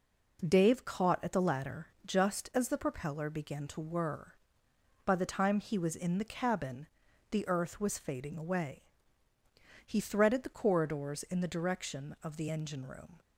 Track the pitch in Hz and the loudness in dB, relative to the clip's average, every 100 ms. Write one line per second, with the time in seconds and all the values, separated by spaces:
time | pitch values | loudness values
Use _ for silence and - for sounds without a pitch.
0 | _ _ _ _ 165 190 202 247 - - | _ _ _ _ 4 8 8 4 -2 0
1 | 180 160 180 196 185 135 135 143 - _ | 2 2 0 2 2 0 -4 -10 -12 _
2 | - 185 196 - - 247 240 285 302 - | 0 2 2 0 -2 -2 0 -2 -2 -4
3 | 160 147 151 156 147 147 143 - 156 170 | -6 -4 -4 -6 -8 -8 -6 -8 -4 -2
4 | 165 139 - - _ _ _ _ _ _ | -2 -4 -10 -20 _ _ _ _ _ _
5 | - 180 180 - 190 208 - 202 165 - | 2 2 2 2 2 2 0 0 0 -2
6 | 175 180 220 - 240 208 131 123 151 _ | 0 0 -2 -2 0 0 -2 -8 -14 _
7 | _ _ _ 214 - 175 170 - 202 - | _ _ _ -2 2 2 0 -2 -4 -2
8 | - 131 143 160 160 185 147 - _ _ | -6 -6 -6 -8 -2 -2 -2 -8 _ _
9 | _ _ _ _ _ _ - - - 214 | _ _ _ _ _ _ -20 -20 -2 -2
10 | - 202 214 254 - - 220 175 156 151 | 0 4 4 4 -4 0 4 4 2 -2
11 | 143 147 - 180 175 170 175 185 - 139 | -4 -8 -4 -2 -2 -2 -2 -2 -6 -8
12 | 143 - 165 151 151 156 151 147 131 - | -10 -10 -10 -6 -4 -4 -4 -8 -10 -14
13 | - 170 _ | -16 -20 _